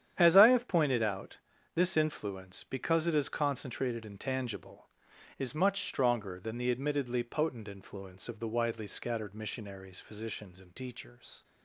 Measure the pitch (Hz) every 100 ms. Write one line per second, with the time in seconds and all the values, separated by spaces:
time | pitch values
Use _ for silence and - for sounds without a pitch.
0 | _ - 170 180 226 247 - 170 147 123
1 | 107 95 127 - _ _ _ - 175 160
2 | 156 - 104 95 95 - - 131 - 165
3 | 165 151 135 - 143 135 131 - 131 117
4 | 104 98 - 131 123 98 90 98 - _
5 | _ - - - 131 147 196 190 - -
6 | 127 120 101 92 104 120 123 123 143 143
7 | 131 120 120 - 156 127 104 98 - 98
8 | 95 92 - 107 113 117 117 110 104 -
9 | 123 117 104 104 107 - 101 98 95 92
10 | - 107 110 - 98 90 92 - 127 117
11 | 123 120 - - _ _